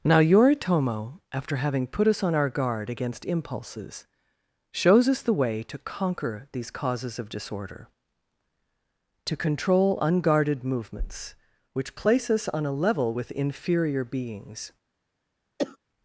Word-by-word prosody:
Now 160 +1 +7
Yoritomo, 160 - +4
after 140 +2 -4
having 135 -1 -1
put 210 - 0
us 215 -2 +3
on 175 -3 +2
our 145 -2 +2
guard 120 -4 -3
against 120 0 -5
impulses, 170 -3 -6 0.6
shows 220 +8 +6
us 270 0 +2
the 230 - +2
way 115 - 0
to 145 - -11
conquer 140 - -5
these 125 -1 -7
causes 125 -2 -4
of 115 -3 -7
disorder. 105 -2 -9 1.4
"To 160 - -2
control 185 +6 +2
unguarded 155 -4 +3
movements, 125 -5 -6 0.4
which 135 +1 -5
place 235 +3 +2
us 220 -1 +1
on 155 -1 -3
a 140 - -2
level 140 - +1
with 120 +1 -6
inferior 140 0 -1
beings. 115 -4 -8
140 Hz, 125 wpm, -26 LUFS, 125-175 Hz, 1.4 s, Now